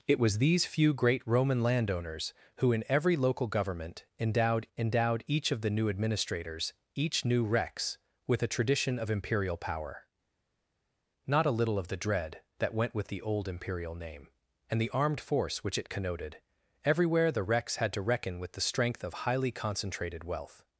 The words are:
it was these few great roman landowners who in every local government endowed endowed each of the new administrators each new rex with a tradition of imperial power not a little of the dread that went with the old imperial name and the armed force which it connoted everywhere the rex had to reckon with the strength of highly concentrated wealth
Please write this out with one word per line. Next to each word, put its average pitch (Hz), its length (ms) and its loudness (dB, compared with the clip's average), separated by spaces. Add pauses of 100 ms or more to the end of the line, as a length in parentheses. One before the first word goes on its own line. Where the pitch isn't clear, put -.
it 143 120 6
was 107 180 4
these 160 280 4
few 151 280 4
great 123 320 2
roman 127 360 4
landowners 98 720 0 (240)
who 127 140 4
in 113 180 2
every 151 260 2
local 131 320 2
government 92 580 -2 (140)
endowed 113 480 2 (100)
endowed 117 500 2
each 147 240 0
of 120 100 -2
the 107 80 2
new 107 180 2
administrators 95 880 -2 (220)
each 151 280 -2
new 120 220 2
rex 104 520 -2 (280)
with 123 160 2
a 120 60 0
tradition 127 500 0
of 113 120 -4
imperial 98 480 0
power 80 500 -8 (1200)
not 151 200 2
a 123 100 0
little 110 220 2
of 87 100 -6
the 95 80 -4
dread 87 440 -4 (180)
that 107 140 0
went 113 220 -2
with 104 140 -2
the 98 120 -6
old 104 280 -2
imperial 87 460 -6
name 78 340 -12 (400)
and 113 100 0
the 113 120 0
armed 143 280 0
force 123 420 -2
which - 160 -4
it - 120 -6
connoted 85 480 -6 (480)
everywhere 165 480 2
the 110 100 0
rex 113 340 0
had 110 160 0
to 104 80 -2
reckon 95 380 -2
with 90 140 -8
the - 80 -8
strength - 420 -2
of 87 100 -6
highly 131 380 -2
concentrated 87 720 -6
wealth 80 400 -8 (160)